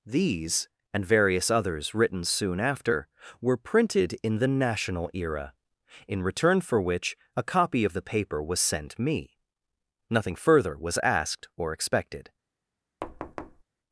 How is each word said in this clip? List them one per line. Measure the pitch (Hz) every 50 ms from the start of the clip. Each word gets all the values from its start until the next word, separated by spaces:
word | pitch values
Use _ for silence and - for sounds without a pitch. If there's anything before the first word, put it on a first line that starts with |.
| _
These, | 104 113 160 196 170 92 82 80 82 - - - _ _ _ _ _ -
and | 101 98
various | 85 113 110 104 95 92 92 - -
others | 113 117 95 95 82 76 71 - -
written | 107 117 - 92 92 87
soon | - - - 104 95 90 92
after, | 110 135 139 - - 117 80 76 69 _ _ _ - - - _
were | 117 123 127
printed | - _ - - 220 233 - - 101 92 82 - - -
in | 110 110 104
the | 127
"National | 135 139 135 135 120 110 - - - 92 85 82 - -
Era," | 92 85 80 78 73 71 71 _ _ _ _ _ _ _ _ - - -
in | - 104 98 90
return | 95 - - - 170 185 190
for | 175 - 123 107
which | 90 90 87 87 - - - _ _ _ _
a | 127
copy | - - - 185 175 170 - 127
of | 107 98
the | - 95
paper | - - - 107 98 _ - 76
was | 76 80 90 -
sent | - - 101 80 76 71 - -
me. | 117 151 156 98 67 - _ _ _ _ _ _ _ _ _ _ _ _ _ _ _ _
Nothing | 117 113 104 95 87
further | - - 160 156 147 95 90 71
was | 71 78 87 85 -
asked | - 127 113 85 78 - - _ - - _
or | - 85 80 80
expected. | - - - - 110 85 _ - 69 - - _ _ _ _ _ _ _ _ _ _ _ _ _ _ - - - - - - - - - - _ _ _ _ _ _ _ _